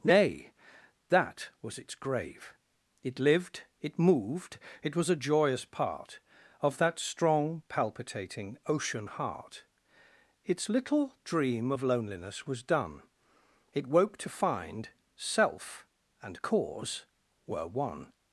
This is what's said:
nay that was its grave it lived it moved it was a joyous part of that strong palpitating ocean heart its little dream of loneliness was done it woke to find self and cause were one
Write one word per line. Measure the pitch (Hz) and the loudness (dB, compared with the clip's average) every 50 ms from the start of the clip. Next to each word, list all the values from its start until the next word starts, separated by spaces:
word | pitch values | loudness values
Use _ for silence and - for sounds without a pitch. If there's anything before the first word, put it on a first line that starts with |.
| - | 6
nay | 156 175 208 196 123 76 - - - _ _ - - - - - _ _ _ _ _ | 8 8 8 6 4 2 -6 -14 -20 _ _ -20 -20 -20 -20 -20 _ _ _ _ _
that | 175 180 143 - - - - - _ _ | 4 4 4 2 -4 -12 -14 -14 _ _
was | - 113 - | -12 -10 -10
its | - - - - | -10 -12 -14 -14
grave | _ - 135 131 113 85 69 - - - - - _ _ _ _ _ _ _ _ _ - | _ -4 -4 -2 -2 -4 -6 -10 -16 -20 -20 -20 _ _ _ _ _ _ _ _ _ -8
it | 131 131 - | -8 -4 2
lived | 131 147 151 180 175 - - - - _ _ _ | 4 4 4 4 2 -4 -14 -16 -18 _ _ _
it | - 151 - - | -10 -6 2 6
moved | 165 180 175 131 95 107 143 185 - - - - - - - - | 6 6 6 6 2 -2 -6 -8 -8 -12 -18 -18 -18 -20 -18 -8
it | - 156 147 | -6 -2 -2
was | 170 160 175 | 0 2 2
a | 180 | 0
joyous | 147 123 143 151 156 151 139 127 123 - | 0 2 2 4 4 4 4 2 -2 -4
part | _ - - 143 98 78 - - - - - _ _ _ - - - _ _ | _ -4 -2 -2 -2 -2 -8 -12 -16 -18 -20 _ _ _ -20 -20 -20 _ _
of | - 143 135 | 0 0 2
that | - 170 170 170 - | 4 2 2 2 -2
strong | - - - - 175 160 156 151 147 156 165 160 - | -8 -8 -2 0 2 4 4 4 2 0 -4 -8 -10
palpitating | _ - 151 123 107 - - 120 - - 113 95 90 - 117 101 98 123 - _ | _ -2 -2 -2 -2 -2 -8 -12 -8 -8 -8 -8 -8 -8 -10 -10 -10 -12 -8 _
ocean | - 151 151 - - - 117 104 | -2 -2 0 -2 -4 -6 -6 -8
heart | 101 - - 147 110 85 - - - - - - _ _ _ _ _ _ _ - - _ _ _ _ _ _ _ | -8 -6 -6 -4 -4 -6 -8 -14 -16 -20 -20 -20 _ _ _ _ _ _ _ -20 -20 _ _ _ _ _ _ _
its | - 180 - - - | -2 -2 -2 0 0
little | 214 262 254 - 294 302 285 262 _ _ _ | 0 0 2 2 2 2 2 0 _ _ _
dream | - 175 160 143 127 120 113 117 131 | -2 0 2 2 2 2 0 0 0
of | 135 127 | 0 0
loneliness | 135 127 123 120 113 101 98 87 87 98 - - - | 2 2 2 2 2 -2 -6 -8 -10 -10 -10 -10 -8
was | 143 131 117 - | -6 -8 -8 0
done | - 170 147 110 78 73 71 - _ _ _ _ _ _ _ _ _ _ _ _ _ | 0 0 0 0 -4 -10 -14 -20 _ _ _ _ _ _ _ _ _ _ _ _ _
it | _ 143 139 | _ -4 -2
woke | 123 143 170 196 208 - - | 4 4 4 4 4 -2 -12
to | - - | -12 -12
find | - - 202 180 131 92 85 80 - 110 113 - _ _ _ _ _ | -2 0 0 0 0 -2 -6 -8 -8 -10 -10 -12 _ _ _ _ _
self | - - - - 226 214 - - - - - - - - _ _ _ _ _ _ _ | -10 -8 -2 4 4 4 4 2 -6 -14 -16 -16 -18 -20 _ _ _ _ _ _ _
and | - 104 90 - | -12 -12 -10 -8
cause | - - 220 202 139 76 - - - - - - - _ _ _ _ _ _ _ _ | -2 0 0 0 0 -2 -6 -8 -8 -8 -8 -10 -12 _ _ _ _ _ _ _ _
were | - 104 80 82 87 | -8 -6 -6 -6 -6
one | 104 131 143 113 76 71 69 - _ _ _ _ | -4 -4 -4 -4 -6 -10 -14 -18 _ _ _ _